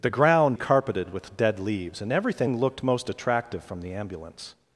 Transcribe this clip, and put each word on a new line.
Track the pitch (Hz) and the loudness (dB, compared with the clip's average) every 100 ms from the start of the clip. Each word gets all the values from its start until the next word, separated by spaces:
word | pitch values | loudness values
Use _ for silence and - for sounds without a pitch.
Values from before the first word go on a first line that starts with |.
The | 123 | 0
ground | 113 151 165 147 | 4 6 6 4
carpeted | 117 - 135 127 101 90 | 2 4 4 4 -4 -4
with | 92 - 101 | -8 -10 0
dead | 110 98 | 0 2
leaves, | 98 104 87 - | -4 -4 -6 -8
and | 104 | -2
everything | 151 233 185 127 120 | -2 -2 -2 -2 2
looked | 131 - | 0 0
most | 131 123 - | -2 0 -2
attractive | - - 120 - 90 | -4 0 -2 -2 -12
from | - 87 | -10 -10
the | 90 | -8
ambulance. | 95 101 85 82 - - - _ | -8 -8 -10 -14 -16 -20 -20 _